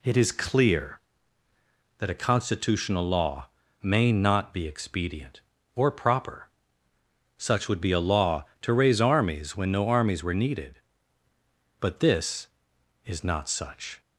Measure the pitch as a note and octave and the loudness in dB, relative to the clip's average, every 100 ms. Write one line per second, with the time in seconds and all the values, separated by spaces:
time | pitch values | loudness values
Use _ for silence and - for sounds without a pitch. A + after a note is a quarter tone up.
0 | B2+ A#2 A2+ - - C3+ A#2+ D#2+ C2+ - | 2 4 2 0 0 4 4 2 -4 -16
1 | _ _ _ _ _ _ _ _ _ _ | _ _ _ _ _ _ _ _ _ _
2 | F#2 F2 - B2 - A2+ - G#2+ - F#2 | -8 -4 0 0 0 -4 0 -2 0 -2
3 | F2 F2+ D#2+ C#2 - _ _ _ F#2+ G#2 | 0 0 0 -4 -14 _ _ _ -2 2
4 | A#2+ G#2 G2+ G2+ - F#2 D#2 - - F#2 | 2 2 2 2 -2 -8 -8 -10 -8 -6
5 | F2 D2+ C2+ - _ _ _ - C#3 - | -6 -8 -14 -20 _ _ _ -2 -2 2
6 | A#2+ B2+ - - - _ _ _ _ _ | 0 0 -4 -16 -20 _ _ _ _ _
7 | _ _ _ _ - G#2 - F#2+ F#2+ F2+ | _ _ _ _ -2 0 0 -2 2 0
8 | F2 G#2 F2+ D#2 - _ - A#2+ C3+ A2 | 4 4 4 0 -6 _ 0 4 4 4
9 | A#2 D3+ G2 D2 D2+ - F#2+ G2 G#2 A#2+ | 4 4 2 -2 -8 -4 -2 0 2 2
10 | A2+ F2 F2 F2+ C3 C3+ C2+ - _ _ | 2 0 -2 -2 -2 -4 -10 -18 _ _
11 | _ _ _ _ _ _ _ _ G2+ - | _ _ _ _ _ _ _ _ -4 2
12 | E3 F2 - - - _ _ _ _ _ | 2 2 -2 -10 -14 _ _ _ _ _
13 | - E2+ F#2 D#2+ C#2 - D2 - - - | -12 -6 -4 -4 -4 -8 -8 -12 -16 -16
14 | _ | _